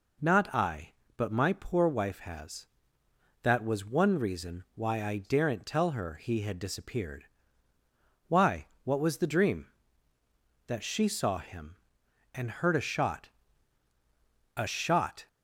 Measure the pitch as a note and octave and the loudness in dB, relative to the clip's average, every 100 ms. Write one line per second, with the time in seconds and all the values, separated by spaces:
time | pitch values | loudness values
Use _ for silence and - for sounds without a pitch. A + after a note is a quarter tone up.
0 | _ _ D3+ F#3+ G3 B2 F#2 D2+ D#2 _ | _ _ 4 4 4 0 0 -2 -14 _
1 | _ - A2 A2+ D3 G3 - F3 E3+ B2 | _ -4 -2 2 2 0 -2 2 2 2
2 | G2 F2+ - D#2+ D2+ - - _ _ _ | -2 -4 -12 -12 -12 -16 -16 _ _ _
3 | _ _ _ _ B2 A#2+ A2 G#2+ G2+ C3+ | _ _ _ _ 2 2 2 -2 0 2
4 | G3+ F3 G#2+ F2+ F2 F2 - - A2 A2+ | 4 4 0 -2 -8 -10 -14 -6 -2 -2
5 | G#2 G#2 G2 C#3 D#3+ G#2+ - D3+ F3 C3 | -2 -4 2 2 2 0 -2 0 0 0
6 | F2 D#2+ - A2+ G#2 F2+ F#2+ - - B2 | -6 -6 -4 -2 -2 -4 -6 -8 -6 -6
7 | E2+ C#2+ - _ _ _ _ _ _ _ | -6 -10 -18 _ _ _ _ _ _ _
8 | _ _ _ E3+ F#3 E2+ - _ - C#3 | _ _ _ 4 4 2 -8 _ -2 2
9 | D#3+ D3 E3+ D3+ G3 E2+ D2 _ _ _ | 2 2 2 4 2 2 -8 _ _ _
10 | _ _ _ _ _ _ - A#2 - - | _ _ _ _ _ _ -8 -8 -4 0
11 | G#3+ - A#2 F2+ - F2 D#2 F2 _ _ | 0 0 -2 -2 -8 -14 -14 -18 _ _
12 | _ _ _ - A#2+ - F3 D#3 - - | _ _ _ -8 -8 -2 0 0 -2 -2
13 | B2 D2+ - _ _ _ _ _ _ _ | -2 -2 -14 _ _ _ _ _ _ _
14 | _ _ _ _ _ - G#2+ - - E3 | _ _ _ _ _ -6 -6 -4 0 2
15 | E2+ - - _ | 0 -8 -20 _